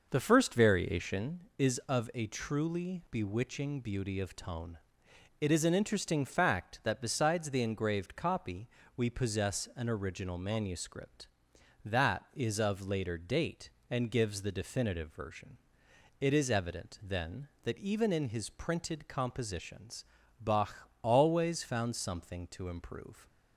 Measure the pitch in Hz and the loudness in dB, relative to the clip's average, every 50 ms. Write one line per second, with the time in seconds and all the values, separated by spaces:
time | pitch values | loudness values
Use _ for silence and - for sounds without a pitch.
0 | _ _ - 135 - - 226 262 247 - - 120 113 107 98 87 85 - - 90 | _ _ -2 -2 6 8 8 8 8 6 6 8 8 8 8 6 4 0 0 -2
1 | - - - 95 107 139 170 180 - - _ - 139 131 123 - - - 135 123 | -2 -2 -2 -2 -2 -4 -6 -8 -12 -16 _ 0 2 2 2 -2 -4 0 0 0
2 | 110 120 - 123 113 101 - - - - 147 143 156 165 170 175 175 180 185 175 | 0 -2 -4 -4 -4 -4 -4 -10 -6 -2 -2 0 0 0 -2 -4 -4 -4 -6 -8
3 | - _ - 117 107 98 101 117 131 - - - 143 143 143 139 120 107 98 98 | -10 _ -2 -2 -2 0 0 -2 -2 -2 -4 -6 -4 -4 -4 -4 -4 -4 -4 -2
4 | 95 98 95 95 95 90 - - - 95 85 80 82 85 85 - _ _ _ _ | -2 -2 -2 -2 -4 -4 -6 -12 -8 -6 -6 -6 -6 -10 -12 -16 _ _ _ _
5 | _ - - - - - _ _ 151 147 160 160 156 170 170 196 214 - 220 190 | _ -20 -20 -20 -20 -20 _ _ 2 2 4 4 4 4 4 4 2 0 -2 -4
6 | - - 165 147 135 - - - 180 165 107 90 - - - - - 113 107 - | -2 0 0 0 0 0 2 2 4 4 2 0 -4 -8 -20 -6 -2 -2 -2 -2
7 | - 110 - - 151 151 170 180 160 147 131 131 120 110 110 104 110 107 104 101 | -2 -4 0 4 4 4 4 2 -2 -2 0 0 0 0 0 0 0 2 2 0
8 | 92 - - - - 170 185 180 - - 90 90 113 - _ - - - _ - | -2 -4 -10 -4 -2 -2 -2 -2 -4 -6 -8 -8 -10 -14 _ -20 -20 -14 _ 0
9 | 120 120 - - 131 113 104 107 101 101 95 - - - - - 120 117 113 101 | 0 0 0 0 -2 0 2 2 2 2 0 -2 -6 -6 -6 -4 -2 -2 -2 0
10 | 98 95 87 - 98 92 90 90 92 98 110 113 107 95 90 - - - - - | -2 -4 -4 -4 -4 -4 -4 -4 -2 -2 0 0 0 -2 -4 -6 -8 -10 -10 -14
11 | - - _ - - - _ _ _ _ _ - - - _ _ - 110 107 123 | -14 -14 _ -20 -20 -20 _ _ _ _ _ -20 -20 -20 _ _ -6 0 2 4
12 | 139 120 92 - - _ _ 151 127 110 101 104 110 104 101 92 98 95 101 95 | 4 4 2 0 -6 _ _ -2 -2 0 2 2 2 2 2 -2 -2 -2 -2 -2
13 | 95 90 87 85 85 87 123 160 156 104 - _ - - _ _ _ _ 127 120 | 0 -2 -4 -6 -4 -2 0 0 0 -2 -6 _ -20 -20 _ _ _ _ -2 -2
14 | 120 110 - 120 113 107 101 101 98 104 90 95 92 - - 131 123 104 90 85 | -2 2 2 2 2 2 0 -4 -6 -4 -4 -4 -8 -4 -2 0 0 0 0 -4
15 | 78 76 - - - 73 - - - - - - _ _ _ _ _ _ - - | -6 -8 -8 -12 -12 -12 -12 -16 -18 -18 -20 -20 _ _ _ _ _ _ -20 -20
16 | - _ _ _ 143 135 139 151 143 127 110 101 87 87 82 85 104 - - - | -20 _ _ _ 0 4 4 4 4 4 2 2 2 0 -6 -8 -10 -12 -16 -16
17 | 104 95 98 87 80 80 92 120 143 - _ _ - 120 120 - 214 196 214 214 | -6 -4 -2 -2 -2 -4 -6 -10 -12 -14 _ _ -4 -4 -4 -4 -2 -4 0 2
18 | 233 214 175 156 147 117 104 117 101 - - - - - 165 170 - - 165 147 | 2 2 2 2 0 0 -2 -4 -6 -6 -10 -8 -4 -2 -2 -2 -2 -6 -8 -8
19 | - - - 143 127 123 - - 123 104 92 82 - - - - 95 117 - - | -8 -8 -4 -4 -4 -2 -4 -6 -6 -4 -6 -6 -8 -10 -14 -16 -16 -14 -14 -16
20 | - - - - _ _ _ _ 110 110 107 107 104 - - - - _ _ _ | -16 -18 -20 -20 _ _ _ _ 0 2 2 2 2 0 -4 -18 -20 _ _ _
21 | - 113 117 135 151 160 165 170 165 170 170 - - - 127 117 117 120 113 - | 2 6 8 8 8 6 4 2 2 0 -2 -4 -4 -2 -2 0 0 -2 -2 -4
22 | - 110 90 87 - - 87 87 87 - - - 95 90 87 87 - - - - | -4 -4 -4 -6 -6 -8 -8 -8 -8 -10 -10 -8 -6 -6 -6 -8 -8 -10 -12 -12
23 | - - - - - - _ _ _ _ _ | -12 -14 -18 -20 -20 -20 _ _ _ _ _